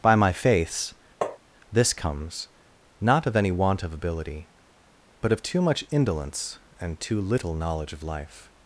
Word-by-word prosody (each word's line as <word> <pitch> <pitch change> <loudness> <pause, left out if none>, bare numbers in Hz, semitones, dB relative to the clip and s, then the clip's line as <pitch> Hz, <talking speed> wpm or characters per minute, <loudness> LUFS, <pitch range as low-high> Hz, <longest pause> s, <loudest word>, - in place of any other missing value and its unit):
By 110 0 +8
my 100 -3 +6
faiths, 80 -1 +2 0.8
this 120 +1 +6
comes, 75 0 -6 0.5
not 130 +8 +5
of 125 -5 0
any 100 -3 +4
want 95 +1 +2
of 80 -3 -6
ability, 80 -1 -6 0.7
but 115 - +1
of 110 - +3
too 180 - 0
much 155 -5 +3
indolence 80 - 0 0.2
and 85 -2 -7
too 110 -3 -2
little 95 -5 -1
knowledge 80 -1 -4
of 80 - -13
life. 75 -2 -10
90 Hz, 155 wpm, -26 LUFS, 80-110 Hz, 0.8 s, By